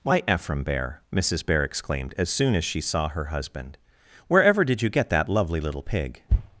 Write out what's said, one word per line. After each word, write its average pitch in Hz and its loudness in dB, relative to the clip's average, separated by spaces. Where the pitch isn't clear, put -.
"Why, 180 2
Ephraim 82 0
Bear!" 67 -4
Missus 90 0
Bear 78 2
exclaimed, 67 -6
as 87 -2
soon 135 2
as 85 0
she - -4
saw 78 -2
her 76 -6
husband. 69 -8
"Wherever 196 6
did 127 0
you 113 2
get 127 0
that 80 2
lovely 90 2
little 76 -6
pig?" 67 -4